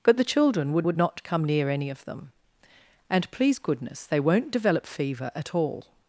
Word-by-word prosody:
But 235 +1 +7
the 255 - +4
children 255 - +2
would 170 +1 +1
would 175 -1 0
not 175 0 0
come 165 -2 -1
near 150 -2 +1
any 140 0 -2
of 135 +1 -11
them; 130 - -13 0.8
and, 185 -1 +1
please 265 0 +2
goodness, 145 -1 -5
they 150 - 0
won't 190 - +2
develop 215 -9 +1
fever 135 -4 -5
at 155 +4 -8
all." 160 -4 -2
165 Hz, 195 wpm, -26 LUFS, 145-215 Hz, 0.8 s, But